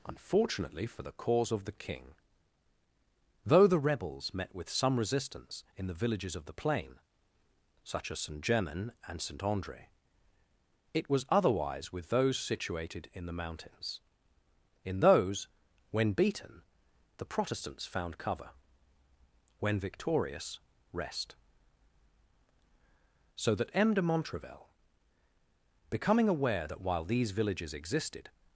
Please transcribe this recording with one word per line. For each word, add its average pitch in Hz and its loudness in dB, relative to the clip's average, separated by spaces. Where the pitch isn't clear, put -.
Unfortunately - 0
for - -12
the 71 -10
cause 117 2
of 101 -2
the 104 -8
king, 64 -10
though 175 10
the 175 6
rebels 95 -2
met 92 -4
with 87 -8
some 131 2
resistance - -2
in 95 -4
the 92 -4
villages 95 -2
of 80 -8
the - -12
plain, 85 -2
such - -6
as - -6
Saint 76 -8
Germain 101 0
and 82 -8
Saint - -8
Andre, 98 -4
it 156 -2
was 135 2
otherwise 85 2
with 87 -6
those 131 4
situated 82 -4
in 87 -8
the 85 -6
mountains; - -8
in 95 -2
those, 117 6
when 107 4
beaten, 190 0
the - -8
Protestants - -4
found 87 -4
cover, - -4
when 104 2
victorious 92 -2
rest; - -8
so - 2
that 104 -2
M. 214 4
de 196 2
Montrevel 156 -4
becoming 220 4
aware 131 2
that 82 -8
while 87 0
these 117 2
villages 95 -2
existed 80 -6